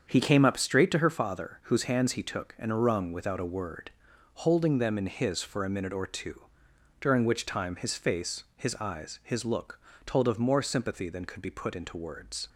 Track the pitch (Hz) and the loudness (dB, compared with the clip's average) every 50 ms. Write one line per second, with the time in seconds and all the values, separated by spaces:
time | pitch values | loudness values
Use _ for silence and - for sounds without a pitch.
0 | _ - - 131 - - 147 139 139 127 - - - - - 135 175 190 - 156 | _ 4 2 4 6 8 8 8 8 6 4 2 -4 4 6 6 6 6 4 2
1 | 160 160 - - 120 101 92 90 82 82 - - _ - 123 113 - - 123 127 | 2 2 2 0 -4 -4 -4 -8 -8 -10 -12 -18 _ 0 2 2 2 0 0 2
2 | 127 123 - 107 - - - 101 - _ - - - 113 110 110 117 120 113 101 | 2 0 0 -4 -6 -4 -6 -6 -8 _ -12 -8 -4 -2 0 2 4 4 2 2
3 | 92 87 85 90 - 101 92 90 90 87 87 95 90 82 78 - - - - _ | -2 -2 -6 -4 -4 -4 -4 -2 -4 -4 -4 -4 -6 -6 -10 -12 -16 -18 -20 _
4 | _ - - - _ _ _ - - 160 170 170 160 160 147 123 120 110 107 101 | _ -20 -20 -20 _ _ _ -2 2 4 4 4 4 4 4 4 2 2 0 0
5 | 98 92 - - 135 104 87 - - - - 104 98 98 98 101 95 95 98 95 | -2 -4 -2 -2 -2 -2 -2 -4 -8 -6 -6 -4 -4 -2 -2 -2 -4 -4 -4 -4
6 | 95 - - - - 85 - - - _ _ _ _ _ _ _ _ _ _ _ | -6 -6 -8 -8 -8 -8 -10 -12 -18 _ _ _ _ _ _ _ _ _ _ _
7 | - 139 131 123 117 113 117 - - - - 110 92 90 90 - - - - - | 2 4 4 4 6 4 2 2 0 -4 -4 -2 -2 -4 -4 -4 -4 -6 -6 -2
8 | - 135 98 85 85 - - - - _ _ - - 127 - - 107 101 87 78 | 0 0 0 0 -2 -6 -8 -8 -12 _ _ -4 -4 -4 -4 -2 -6 -6 -6 -8
9 | 80 - - - _ - 127 113 117 113 113 87 - - - _ _ - - - | -10 -12 -14 -16 _ -4 -4 -2 0 -2 -2 -2 -4 -8 -20 _ _ -20 -20 -16
10 | - - - 135 123 123 110 104 117 127 135 139 127 - - 135 110 107 - - | -10 0 0 2 2 2 2 2 2 2 2 2 0 0 -2 -2 -2 -2 -6 -4
11 | 98 85 82 90 90 - - - - 95 - - - 113 - 92 82 - - 87 | -8 -6 -6 -8 -8 -8 -10 -10 -10 -10 -8 -6 -6 -6 -6 -6 -10 -8 -8 -8
12 | 82 80 71 65 64 - - - - - _ | -8 -8 -10 -12 -12 -10 -10 -10 -10 -10 _